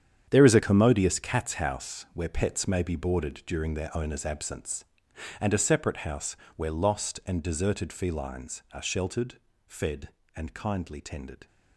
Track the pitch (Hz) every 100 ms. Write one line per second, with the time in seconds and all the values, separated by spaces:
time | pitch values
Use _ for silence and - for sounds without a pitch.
0 | _ _ _ 131 139 107 - 101 117 107
1 | 90 - - 123 - - 73 65 - -
2 | - - 85 - 95 - - 92 87 80
3 | 90 90 73 - - 85 78 76 76 85
4 | 78 73 80 73 - 67 - - - _
5 | _ - - - 104 101 - 151 - -
6 | 82 73 - - - - 80 80 101 104
7 | - - - 90 82 78 98 98 82 -
8 | 92 78 67 65 62 - _ 69 - 95
9 | 92 - 120 - _ _ _ - 85 71
10 | 71 _ _ - 80 - 107 98 87 73
11 | - 76 65 - - _ _